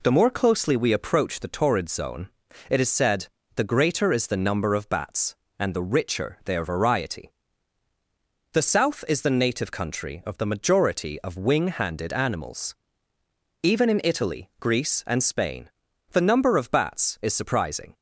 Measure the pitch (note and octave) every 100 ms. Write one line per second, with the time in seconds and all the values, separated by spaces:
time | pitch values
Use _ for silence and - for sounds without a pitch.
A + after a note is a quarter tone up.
0 | B2 C3+ A#3+ - A#3+ A3 - B2+ A#2+ G#2
1 | - E3 A2 - - - D3+ G#2 E2+ -
2 | C#2 B1+ F#2 _ _ - - C3 B2+ -
3 | B2+ G2+ - _ _ - G#2 A#2+ E3 -
4 | F#3+ A#2+ - G2 F#2+ G#2 G#2 G#2 G2+ E2+
5 | C#2+ - - - _ _ G2 F#2 F2+ C3+
6 | - - C2+ - - F2+ E2 F2+ A2+ A2+
7 | C#2+ - - _ _ _ _ _ _ _
8 | _ _ _ _ _ D#3+ - G3 C4+ -
9 | - D3 D3 B2+ B2+ - G#2 - E2+ -
10 | D2+ D2+ G#2 - G#2+ G#2 - F#3+ C3+ D#2+
11 | D#2 D2+ F#2+ F2 G2+ D3+ F3+ - F#2+ D#2+
12 | E2 B2 C3 F2+ B1+ - - - _ _
13 | _ _ _ _ _ _ E3+ A3 A#3+ G#3
14 | - - G2+ D2 - _ A#2+ A2+ D3 -
15 | - A#2+ - - E2 B1+ A#1+ _ _ _
16 | _ F3+ F3+ B3 C4 F3+ B2 C#3 F#2 -
17 | - - A2 - G#2+ A#2+ E2 - E2+ _